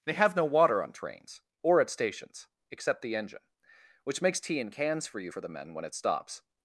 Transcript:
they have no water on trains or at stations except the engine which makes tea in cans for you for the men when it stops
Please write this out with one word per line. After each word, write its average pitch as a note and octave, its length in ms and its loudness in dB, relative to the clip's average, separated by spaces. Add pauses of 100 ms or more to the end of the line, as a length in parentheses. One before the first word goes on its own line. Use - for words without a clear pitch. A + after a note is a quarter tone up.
they D#3 80 8
have F#3 220 4
no E3+ 100 4
water C#3+ 380 4
on - 100 -6
trains - 500 -14 (200)
or E3+ 200 6
at - 80 2
stations - 580 -6 (240)
except - 300 -4
the A2 140 -6
engine G#2 240 -10 (640)
which - 180 -6
makes F#3 180 0
tea D#3 200 -4
in G#2+ 100 -6
cans D3+ 380 -4
for A2 120 -12
you F2 120 -10
for F2+ 120 -10
the E2+ 80 -12
men D#2 240 -12
when D#2+ 120 -10
it D#2 100 -12
stops - 480 -4 (220)